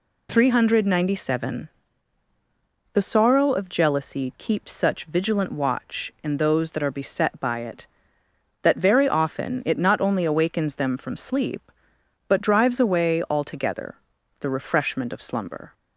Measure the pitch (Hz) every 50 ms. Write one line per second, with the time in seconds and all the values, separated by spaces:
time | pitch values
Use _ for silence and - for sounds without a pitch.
0 | _ _ _ _ _ - - 233 240 262 233 247 226 214 226 220 202 202 185 180
1 | 180 185 196 - - - 131 123 123 127 - - 156 - _ _ _ _ _ _
2 | _ _ _ _ _ _ _ _ _ _ _ _ _ _ _ _ _ _ _ 208
3 | 190 - - 214 220 240 262 277 285 285 254 - 190 - - - 165 151 143 143
4 | - - - 143 131 127 - - - - 214 - _ - - - - 156 117 -
5 | - - 147 175 190 220 214 202 190 - - 147 143 131 123 - _ - - -
6 | - - _ _ - 151 147 139 156 156 156 160 165 156 - 151 147 143 139 139
7 | 135 - - - 165 - - - - 123 117 117 117 117 - - - _ _ _
8 | _ _ _ _ _ _ _ _ _ _ _ _ - 165 - - 165 190 226 269
9 | 285 277 - 156 160 156 - - - - 254 254 - - 160 - 170 185 208 -
10 | - 196 196 185 175 160 151 156 160 165 - 170 156 151 - - 139 131 127 127
11 | - 143 - - - - 247 285 240 127 - - _ _ _ _ _ _ _ _
12 | _ _ _ _ _ _ 196 190 202 214 208 208 240 254 247 - 254 208 180 170
13 | 170 165 165 165 170 _ 151 147 143 - - 139 - 107 90 - - - - _
14 | _ _ _ _ _ _ _ _ - 139 131 131 - - - 156 - - - 135
15 | 127 120 - - - - - 117 98 85 - - - - _ _ _ _ _